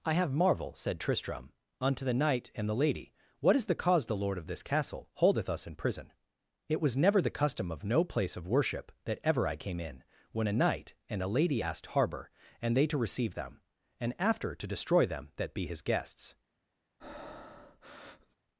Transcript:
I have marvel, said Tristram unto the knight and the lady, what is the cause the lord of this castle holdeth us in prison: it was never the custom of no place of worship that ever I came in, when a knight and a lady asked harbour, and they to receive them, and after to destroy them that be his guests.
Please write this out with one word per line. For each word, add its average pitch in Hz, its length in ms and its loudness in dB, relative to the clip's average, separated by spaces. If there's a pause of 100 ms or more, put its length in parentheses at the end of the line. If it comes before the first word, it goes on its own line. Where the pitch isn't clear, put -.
I 160 100 0
have 165 180 2
marvel, 131 420 2
said 90 260 -2
Tristram 67 540 -2 (260)
unto 135 260 0
the 127 80 2
knight 131 400 0
and 107 160 -2
the 110 60 0
lady, 117 360 0 (280)
what 185 160 6
is 247 100 2
the - 160 -2
cause 175 240 4
the 110 100 -2
lord 98 220 0
of 82 80 -8
this 82 180 -2
castle - 500 -2
holdeth 165 340 2
us 85 180 -2
in 80 100 -10
prison: - 380 -4 (560)
it 156 100 0
was 135 160 2
never 190 240 4
the 127 180 0
custom 123 320 0
of 80 140 -6
no 127 220 4
place 101 320 -2
of 87 100 -8
worship 117 440 0 (120)
that 110 180 -4
ever 139 240 2
I 76 120 -2
came 87 200 -4
in, 78 260 -8 (280)
when 110 160 0
a 101 60 2
knight 135 400 0 (160)
and 101 120 -2
a 92 60 0
lady 131 340 0
asked 85 280 -4
harbour, 85 420 0 (320)
and 117 140 2
they 143 100 4
to 156 120 -2
receive 117 360 0
them, 69 260 -8 (400)
and 123 200 -2
after 170 340 0
to 98 140 -8
destroy 139 360 2
them 76 320 -4
that - 200 -6
be 92 100 -2
his 82 160 -4
guests. - 540 -4 (2250)